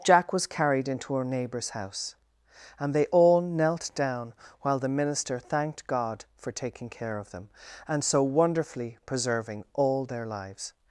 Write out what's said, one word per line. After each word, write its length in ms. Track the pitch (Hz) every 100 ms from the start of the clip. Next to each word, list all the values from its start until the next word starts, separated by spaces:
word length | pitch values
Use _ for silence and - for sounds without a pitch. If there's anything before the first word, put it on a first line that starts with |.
Jack 300 | - 175 180
was 140 | 185 -
carried 400 | - 147 135 135
into 260 | 131 -
her 100 | 135
neighbour's 460 | 127 131 127 123 -
house, 460 | 113 98 - - - _ _ _ - - -
and 140 | 143
they 120 | 147 143
all 340 | 180 175 175
knelt 500 | 175 165 156 165 -
down 400 | - 139 123 117 - - _
while 180 | 139 135
the 100 | 131
minister 500 | 139 147 143 - 127
thanked 460 | - 151 151 151 -
God 380 | 127 117 110 -
for 160 | _ 131
taking 380 | - 127 - 120
care 280 | - 113 107
of 140 | 101
them, 180 | 92 101 - - - -
and 160 | 151
so 200 | - 143
wonderfully 760 | 139 139 170 165 156 127 117 113
preserving 580 | - 131 120 117 110 107 -
all 320 | - 135 135
their 200 | 131 120
lives. 480 | 113 104 95 98 - _ _